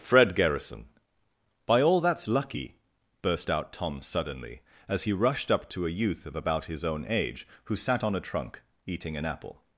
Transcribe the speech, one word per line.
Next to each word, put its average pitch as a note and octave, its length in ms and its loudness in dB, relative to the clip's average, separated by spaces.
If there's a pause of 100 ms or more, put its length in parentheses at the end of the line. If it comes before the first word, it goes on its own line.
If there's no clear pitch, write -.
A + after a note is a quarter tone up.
"Fred A#2+ 340 6
Garrison, D2 520 0 (760)
by A#2+ 160 6
all E3+ 200 4
that's E3+ 260 0
lucky!" A2 480 -2 (460)
burst F2 280 0
out D#2 220 0
Tom D2+ 300 -6
suddenly, C2 600 -6 (280)
as G2+ 140 0
he G#2 100 2
rushed A#2+ 360 0
up G2+ 200 2
to F2+ 160 -4
a E2+ 40 0
youth F2+ 360 -2
of D2 100 -12
about D#2+ 300 -2
his D#2 180 -6
own D#2 240 -2
age D2 400 -4 (180)
who G#2+ 120 -2
sat B2 260 -2
on G#2 140 0
a F2+ 40 -2
trunk - 440 -6 (240)
eating E2 300 -6
an D#2 100 -2
apple. - 340 -8 (160)